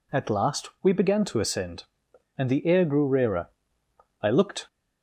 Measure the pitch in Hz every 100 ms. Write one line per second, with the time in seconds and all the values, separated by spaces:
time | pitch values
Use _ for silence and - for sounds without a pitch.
0 | _ 139 - 104 123 - - _ 185 190
1 | 185 208 208 113 92 - 90 80 - _
2 | _ _ _ - 127 139 147 185 170 143
3 | 143 131 120 90 85 _ _ _ _ _
4 | _ _ 107 123 - - - _ _ _